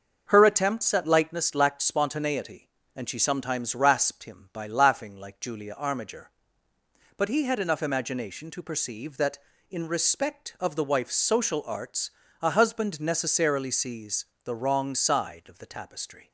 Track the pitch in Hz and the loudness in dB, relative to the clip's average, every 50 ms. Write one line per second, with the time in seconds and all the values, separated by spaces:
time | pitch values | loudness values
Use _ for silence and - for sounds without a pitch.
0 | _ _ _ _ _ - - 202 214 214 202 - 190 196 220 226 - - - 190 | _ _ _ _ _ 6 8 10 10 10 6 4 0 0 0 -2 -2 0 0 0
1 | 151 156 160 160 156 156 165 170 - - - 143 143 143 139 - - - - 151 | 2 6 4 4 4 2 -4 -4 -4 -2 2 4 4 4 2 -2 -6 -2 0 0
2 | 147 139 - 156 147 151 147 127 - - 98 104 _ _ _ _ _ _ _ 131 | 0 0 -2 -4 -2 -2 -2 -4 -6 -8 -14 -18 _ _ _ _ _ _ _ -10
3 | 123 - - 113 - - 139 139 127 123 127 123 120 113 - 120 135 143 135 123 | -8 -8 -4 -2 0 0 0 -2 -2 -2 -4 -2 -4 -6 0 4 6 6 6 6
4 | - - - _ - 117 98 - 92 - _ 110 107 107 110 127 139 135 123 - | 2 -2 -4 _ -18 -18 -18 -18 -20 -14 _ -10 -10 -4 4 6 6 6 6 4
5 | 117 101 98 98 95 98 - _ - 127 117 107 104 101 101 - 143 143 139 123 | -8 -14 -14 -14 -16 -16 -14 _ -10 -8 -8 -8 -8 -10 -10 -6 -4 -4 -2 -4
6 | 110 - - 80 - - _ _ _ _ _ _ _ _ _ _ _ _ _ _ | -6 -10 -12 -16 -18 -20 _ _ _ _ _ _ _ _ _ _ _ _ _ _
7 | _ _ _ - 196 202 240 311 285 247 262 214 190 170 160 - 156 143 139 131 | _ _ _ -4 -4 0 0 -2 0 0 -2 -2 0 -2 0 0 0 -2 -2 -2
8 | 120 - 131 127 117 101 - - - 127 - 185 - - 156 - - - 113 107 | -2 -4 -6 -6 -6 -8 -10 -12 -14 -12 -12 -12 -10 -6 -6 -6 -6 -6 -8 -10
9 | 127 156 135 127 147 143 - - _ _ _ _ _ _ - 170 165 156 170 160 | -10 -12 -4 -2 -2 -2 -2 -6 _ _ _ _ _ _ -8 -8 -4 -4 -2 0
10 | - - - _ 277 294 - _ _ - - _ 185 175 151 151 151 135 143 131 | 0 -2 0 _ -2 -4 -4 _ _ -16 -8 _ -4 -4 -2 -2 0 0 0 0
11 | 120 - - - - - 220 247 226 - 165 151 - 120 107 101 120 - - - | 0 -2 -4 -2 0 2 2 2 2 0 -4 -4 -4 -4 -6 -6 -8 -8 -6 -8
12 | - - _ _ _ _ _ _ - 160 143 196 226 220 - - 220 208 165 139 | -8 -8 _ _ _ _ _ _ -2 2 4 4 4 4 4 -2 -4 -4 -2 -2
13 | 151 160 170 - - 160 - - 165 151 143 139 135 131 120 - - 127 120 113 | -2 -2 -2 0 -2 -2 0 2 2 2 2 0 -2 -2 -4 -4 -4 -4 -6 -8
14 | 107 104 - - - _ _ _ _ - 120 113 123 135 139 139 135 139 135 - | -8 -6 -6 -8 -8 _ _ _ _ -8 -6 -2 0 0 0 0 0 -2 -4 -2
15 | - - 147 131 98 - 82 85 _ - 90 _ - _ - 120 95 - - - | 0 2 2 0 0 -4 -10 -16 _ -20 -20 _ -18 _ -12 -12 -12 -12 -12 -14
16 | - - - 87 - _ | -14 -14 -14 -20 -20 _